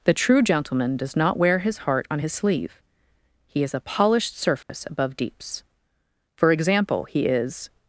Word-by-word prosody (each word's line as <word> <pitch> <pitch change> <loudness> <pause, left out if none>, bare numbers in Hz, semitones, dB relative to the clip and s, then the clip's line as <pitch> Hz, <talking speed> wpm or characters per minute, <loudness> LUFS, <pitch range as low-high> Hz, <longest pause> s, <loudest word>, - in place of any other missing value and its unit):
The 175 - +5
True 255 +2 +5
Gentleman 135 - 0
does 135 +1 -7
not 160 +4 +2
wear 175 +1 +4
his 215 +3 -3
heart 135 -2 -1
on 155 - -3
his 155 +2 -4
sleeve. 200 +2 -2 0.7
He 145 - -2
is 140 - -5
a 135 - -3
polished 210 - +1
surface - - -3
above 135 -1 -3
deeps. - - -7 0.7
For 165 -1 +4
example, 190 +5 +1
he 145 -3 -1
is 125 0 -2
160 Hz, 165 wpm, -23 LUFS, 135-195 Hz, 0.7 s, The